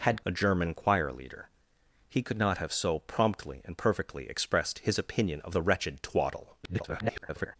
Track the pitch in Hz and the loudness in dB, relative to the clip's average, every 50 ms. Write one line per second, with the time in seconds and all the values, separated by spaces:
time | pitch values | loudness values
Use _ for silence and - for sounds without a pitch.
0 | - 120 113 - - - 92 - 104 101 95 87 85 85 78 - - 101 101 92 | 4 2 2 2 -2 -4 -2 2 4 4 4 4 2 0 -2 0 2 2 4 4
1 | 76 69 65 64 65 65 73 - - _ _ _ _ _ _ _ _ _ _ _ | 2 -2 -4 -8 -12 -14 -14 -16 -18 _ _ _ _ _ _ _ _ _ _ _
2 | _ _ - 131 123 - 117 107 107 101 90 - 82 76 - - - 87 80 80 | _ _ -2 -2 -2 -2 0 2 4 2 4 2 -2 -4 -2 0 0 0 0 0
3 | _ - - - 113 110 101 - - 76 67 67 - - 87 - - 117 101 - | _ -4 2 4 4 4 4 0 -6 -10 -10 -10 -10 -12 -12 2 2 2 4 4
4 | - - - 71 64 - - - - - - 85 78 - - - - 107 104 - | -4 -6 -6 -10 -8 -6 -6 -6 -2 2 2 2 2 0 -8 -2 0 0 0 0
5 | - - - - 110 90 73 76 - 92 92 90 82 95 92 - - 80 71 - | -2 -2 0 0 0 0 0 -4 -6 -2 -2 2 4 4 2 2 2 -6 -6 -8
6 | - - - 82 69 69 - - - - - _ - - 90 - - - - - | -12 0 0 2 2 2 -2 -6 -14 -16 -20 _ -10 -4 -4 -4 -4 -4 -6 -2
7 | 107 110 - - - - 78 - - - - | -4 -4 -4 -4 -8 -8 -6 -6 -6 -6 -4